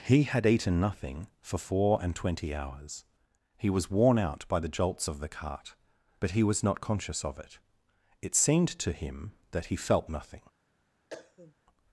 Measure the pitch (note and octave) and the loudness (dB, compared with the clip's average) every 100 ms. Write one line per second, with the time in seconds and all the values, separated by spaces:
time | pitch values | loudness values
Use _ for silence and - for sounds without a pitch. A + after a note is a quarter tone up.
0 | - C#3 C#3+ B2+ A2 A2+ - F2 G2+ - | 6 4 4 2 4 4 4 2 2 -2
1 | C#2 C#2 F#2+ _ - F#2 - F#2+ G2+ G#2 | -10 -10 -12 _ -6 -6 -2 2 4 2
2 | F2 E2 F#2+ E2+ D#2 D2 C#2 C2+ D2 - | 0 -2 -4 -4 -4 -6 -8 -12 -14 -18
3 | _ _ _ _ _ _ G#2+ F#2+ F2+ F#2+ | _ _ _ _ _ _ 0 0 0 4
4 | B2+ A#2 F2+ C#2+ - F2+ E2 - F2+ - | 4 4 0 -6 -4 -2 -2 -2 -2 -2
5 | - D2 D2+ - D2+ C#2 - - _ _ | -6 -6 -10 -10 -10 -10 -14 -20 _ _
6 | _ _ F#2 G2+ G#2 G#2+ G#2 F#2+ - G#2 | _ _ -2 2 2 2 0 0 -2 -4
7 | - F2 D2+ C2+ - - _ _ _ _ | -4 -6 -6 -8 -16 -20 _ _ _ _
8 | _ _ F#2+ - - D#3+ F3 - - D#2+ | _ _ -2 2 4 4 4 0 -4 -4
9 | C#2+ C#2 G2 - _ E2+ E2 F#2+ - G2 | -8 -8 -12 -16 _ -6 -4 -6 2 2
10 | - D2+ - D#2 - _ _ _ _ _ | 2 -10 -10 -20 -20 _ _ _ _ _
11 | _ - _ _ E3+ _ _ _ _ | _ -20 _ _ -20 _ _ _ _